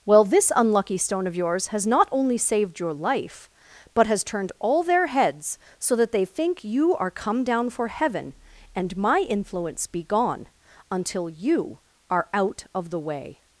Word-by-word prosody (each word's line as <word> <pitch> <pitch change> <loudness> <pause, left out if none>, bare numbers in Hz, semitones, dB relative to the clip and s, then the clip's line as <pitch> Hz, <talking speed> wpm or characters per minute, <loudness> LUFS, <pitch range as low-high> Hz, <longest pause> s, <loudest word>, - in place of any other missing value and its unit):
Well, 210 +1 +9
this 380 - +5
unlucky 210 -5 +3
stone 190 +1 0
of 175 - -6
yours 180 +1 -1
has 210 -1 -2
not 385 - +5
only 265 -2 +1
saved 210 -6 +1
your 170 -2 -3
life, 195 - -4 0.4
but 225 -1 +5
has 215 -3 +1
turned 200 -4 -5
all 270 +11 +2
their 355 0 +3
heads 160 - 0 0.2
so 250 - +2
that 230 -2 +2
they 205 -5 +1
think 320 - -3
you 285 +12 +2
are 185 -10 -3
come 220 +7 -2
down 240 -1 0
for 235 0 -4
heaven, 310 +6 -3 0.4
and 185 0 -4
my 210 - +3
influence 195 - -3
be 175 -1 -8
gone 210 +8 -1 0.4
until 185 -2 -4
you 270 - -2 0.3
are 175 -2 +1
out 200 0 -1
of 185 -3 -5
the 175 0 -5
way. 150 -3 -9
210 Hz, 175 wpm, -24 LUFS, 185-250 Hz, 0.4 s, Well